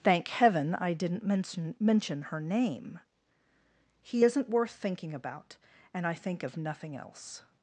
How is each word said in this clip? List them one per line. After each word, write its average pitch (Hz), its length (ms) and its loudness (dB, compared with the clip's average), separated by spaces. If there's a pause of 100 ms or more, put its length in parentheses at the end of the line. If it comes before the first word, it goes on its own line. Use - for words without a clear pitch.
Thank 180 260 4
Heaven, 175 500 4
I 180 140 0
didn't 175 300 -2
mention 185 560 -2
mention 208 440 2
her 156 180 -6
name! 175 560 -2 (1040)
He 233 240 4
isn't 240 260 4
worth 233 220 0
thinking 180 420 -6
about, 139 440 -12 (360)
and 175 140 -4
I 170 60 0
think 170 320 -6
of 131 120 -6
nothing 156 380 -6
else. - 480 -16 (200)